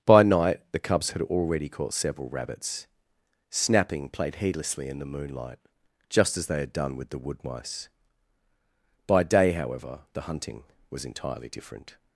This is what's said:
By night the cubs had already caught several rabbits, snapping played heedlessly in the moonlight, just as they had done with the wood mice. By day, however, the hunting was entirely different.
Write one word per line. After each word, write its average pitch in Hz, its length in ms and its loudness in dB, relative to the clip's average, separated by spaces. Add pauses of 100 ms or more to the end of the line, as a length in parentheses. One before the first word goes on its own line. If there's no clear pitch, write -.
By 107 160 12
night 90 380 4 (100)
the 80 80 -4
cubs - 320 0
had 87 100 -6
already 82 480 0
caught 71 240 -6
several 69 340 -4
rabbits, 62 600 -8 (640)
snapping 87 580 0
played 73 260 -6
heedlessly 78 540 -4
in 69 80 -8
the 71 80 -8
moonlight, 69 540 -10 (500)
just - 280 4
as 85 100 -6
they 78 100 -2
had 69 160 -6
done 69 240 -4
with 65 140 -10
the 69 80 -8
wood 69 240 -8
mice. - 440 -10 (1200)
By 95 160 6
day, 92 300 4
however, 65 480 -6 (140)
the 78 80 -6
hunting 71 420 -8 (260)
was 67 160 -10
entirely 60 440 -8
different. - 480 -16 (180)